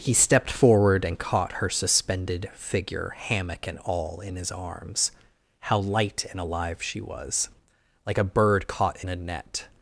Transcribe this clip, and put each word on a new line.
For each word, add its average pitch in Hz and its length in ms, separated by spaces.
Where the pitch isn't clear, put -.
He 127 120
stepped - 360
forward 101 560
and 85 140
caught - 420
her 95 80
suspended 92 840
figure, 90 600
hammock 90 520
and 80 180
all, 87 380
in 98 140
his 87 140
arms. 92 600
How - 180
light 101 540
and 92 80
alive 85 420
she - 200
was! - 480
like 104 120
a 107 60
bird 104 420
caught - 380
in 92 60
a 90 80
net. 85 500